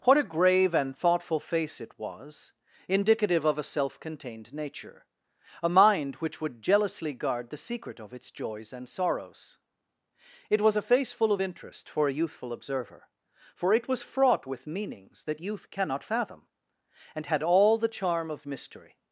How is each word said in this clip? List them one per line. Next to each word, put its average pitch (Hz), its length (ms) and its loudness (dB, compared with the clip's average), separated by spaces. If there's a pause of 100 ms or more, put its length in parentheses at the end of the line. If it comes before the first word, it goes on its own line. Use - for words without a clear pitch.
What 269 140 6
a 294 60 2
grave 180 500 2
and 135 220 0
thoughtful 170 460 0
face 165 380 -4
it - 200 -10
was, 107 560 -8 (340)
indicative 190 560 2
of 147 140 4
a 151 40 -2
self 139 380 0
contained 120 540 -10
nature, 135 500 -10 (580)
a 170 60 0
mind 175 480 4
which - 240 -6
would 127 220 -6
jealously 196 500 2
guard 123 380 -4
the 151 80 -6
secret 151 420 -4
of 107 140 -14
its - 160 -6
joys 110 420 -8
and 123 160 -8
sorrows! 120 680 -4 (920)
It 208 140 2
was 214 160 4
a 196 40 0
face 254 300 2
full 220 200 2
of 190 100 2
interest 180 500 -6
for 151 160 0
a 143 60 0
youthful 143 400 -4
observer, 120 560 -8 (480)
for 185 180 2
it 233 140 0
was 254 160 0
fraught 262 420 2
with 131 220 -8
meanings 151 560 -10
that 151 160 -4
youth 190 320 -8
cannot 160 320 -4
fathom, 208 420 -6 (680)
and 151 100 -6
had 151 160 0
all 196 340 6
the 220 120 0
charm 170 420 -2
of 143 160 -8
mystery. 107 520 -8 (140)